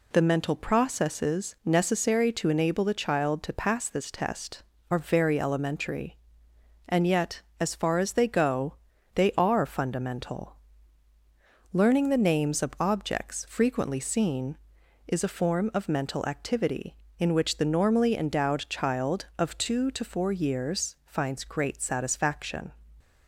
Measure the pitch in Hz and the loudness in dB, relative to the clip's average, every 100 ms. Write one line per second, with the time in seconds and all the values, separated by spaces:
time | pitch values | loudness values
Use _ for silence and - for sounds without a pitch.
0 | _ 175 165 165 160 147 - 220 254 - | _ 4 6 4 0 -4 2 2 2 0
1 | 156 - 151 170 - - - 165 180 220 | -2 0 -2 -2 -6 -6 2 2 4 0
2 | - 220 233 226 165 156 160 170 196 208 | 2 2 2 2 0 2 2 2 -2 -2
3 | - 143 147 151 - - 196 233 - 147 | -2 0 0 -2 -6 -4 -2 -2 -4 -6
4 | - - - - - - - _ _ 175 | -8 -6 -6 -6 -12 -14 -18 _ _ -4
5 | - 165 160 147 139 139 143 151 - 143 | 2 2 4 2 0 -2 -2 -4 -6 -8
6 | - - _ - - - - _ - 175 | -10 -14 _ -20 -20 -20 -20 _ -2 2
7 | 175 180 170 - _ _ 165 - 165 170 | 4 2 0 -8 _ _ -4 0 0 2
8 | 196 - 240 180 147 131 143 - _ _ | 2 2 2 4 2 2 -4 -8 _ _
9 | _ - 190 - 185 233 147 - 131 127 | _ 2 2 4 2 2 0 -2 -2 -2
10 | 127 123 - 127 - - - - - _ | -4 -6 -8 -10 -10 -18 -20 -20 -20 _
11 | _ _ _ _ _ _ _ 175 214 269 | _ _ _ _ _ _ _ 2 4 4
12 | 277 269 185 156 147 151 147 - 175 208 | 2 4 4 4 2 0 -4 -2 0 0
13 | - - - - - - 240 247 - 135 | -2 -6 -6 -12 -10 0 2 2 -2 -4
14 | - 220 202 131 131 160 - _ _ _ | -2 0 0 0 -6 -8 -18 _ _ _
15 | - 175 - - 170 170 214 202 196 143 | -6 -4 -4 0 0 2 0 -2 0 -2
16 | 135 151 - 143 - 240 165 131 - - | -2 -4 -4 -6 -4 -2 0 -2 -8 -16
17 | - - 170 160 160 - 151 160 208 226 | -20 -2 2 2 0 0 0 2 2 4
18 | 233 226 151 151 139 147 - - 139 127 | 2 0 0 0 2 0 -4 -4 -2 0
19 | 131 185 - - 170 - - 240 262 - | -2 -4 -6 -4 -4 -2 -2 0 -2 -4
20 | 226 180 190 190 147 127 127 190 - - | -6 -2 -2 0 -2 0 -2 -4 -6 -10
21 | _ - 135 131 - - 139 - - 127 | _ -4 -2 -4 -6 -4 -4 -4 -4 -2
22 | 127 - 151 147 - - - - - - | -2 0 -2 -2 -8 -8 -10 -18 -20 -20
23 | _ _ | _ _